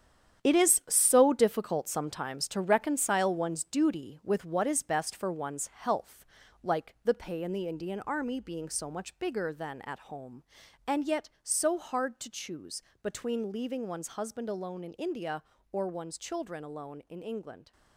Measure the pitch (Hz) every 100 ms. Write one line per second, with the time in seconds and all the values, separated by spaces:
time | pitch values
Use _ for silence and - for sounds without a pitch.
0 | _ _ _ _ 269 330 359 - - -
1 | - 254 269 262 220 - - 160 - 160
2 | 151 - 135 135 - 196 185 208 - 285
3 | - 196 190 170 170 160 - 277 311 170
4 | 127 151 - 202 165 175 233 302 - 156
5 | - - 196 160 143 143 - - 247 202
6 | - - _ - - _ 185 160 - _
7 | - 233 - 165 175 196 175 160 170 196
8 | - 294 254 254 208 165 160 - 147 160
9 | 190 _ 359 220 170 151 156 139 - 139
10 | - 151 131 123 _ - - _ - 285
11 | 285 302 - _ - - 311 349 - 254
12 | 254 233 240 - - 156 90 - _ _
13 | 208 - 240 233 208 208 247 262 214 170
14 | 165 - 220 240 226 196 185 180 170 -
15 | 339 269 170 156 _ _ _ 196 190 175
16 | 165 - - 339 226 165 151 151 143 147
17 | - 170 180 226 151 98 73 _ _